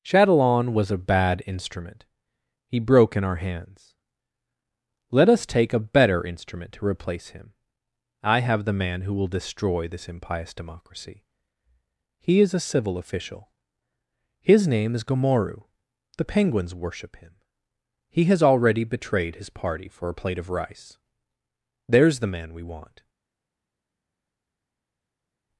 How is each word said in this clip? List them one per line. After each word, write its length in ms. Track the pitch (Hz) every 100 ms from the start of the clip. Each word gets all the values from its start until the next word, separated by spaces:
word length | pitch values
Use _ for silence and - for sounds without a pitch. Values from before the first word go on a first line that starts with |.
Chatillon 680 | - 185 202 160 127 120 123
was 160 | 110 101
a 80 | 98
bad 460 | 95 95 92 90
instrument; 600 | - 92 - 92 85 - _ _ _ _ _ _
he 140 | _ 120
broke 360 | 113 131 113
in 80 | 104
our 120 | 95
hands. 580 | 87 92 87 92 98 _ _ _ _ _ _ _ _ _ _ _ _ _
Let 180 | 123 180
us 160 | 240
take 280 | - 120 113
a 160 | 120 110
better 360 | 143 120 87
instrument 460 | 87 87 - 90 85
to 140 | - 101
replace 420 | 95 - 87 -
him. 240 | - 82 _ _ _ _ _ _ _
I 160 | 104 117
have 260 | 120 110
the 80 | 104
man 280 | 98 90 90
who 120 | 95
will 140 | 98 95
destroy 600 | 92 - - 101 87 85
this 220 | 87 -
impious 440 | 87 - 85 82
democracy. 680 | - 85 82 _ - - 104 _ _ _ _ _ _ _ _ _ _
He 200 | - 190
is 140 | 202
a 160 | 180 -
civil 280 | 143 104 90
official; 540 | - 92 - 95 - _ _ _ _ _ _ _ _ _
his 280 | - 208 185
name 280 | 113 110
is 80 | 120
Gomoru. 640 | - 131 135 127 98 - _ _ _ _ _ -
The 80 |
Penguins 480 | - 208 196 110 87
worship 440 | 87 85 - 87 -
him, 180 | 85 _ _ _ _ _ _ _ _
He 160 | -
has 160 | 170 185
already 420 | 151 131 117 110
betrayed 520 | 113 120 - 101 85
his 160 | - -
party 360 | - 92 80 95
for 220 | _ 87
a 100 | 85
plate 200 | 95 90
of 100 | 87
rice. 480 | 90 82 - - _ _ _ _ _ _ _ _ _ -
There's 340 | 120 160 135
the 120 | 107
man 220 | 87 82
we 80 | 82
want!" 400 | 85 80 - - _ _ _ _ _ _ _ _ _ _ _ _ _ _ _ _ _ _ _ _ _ _ _ _ _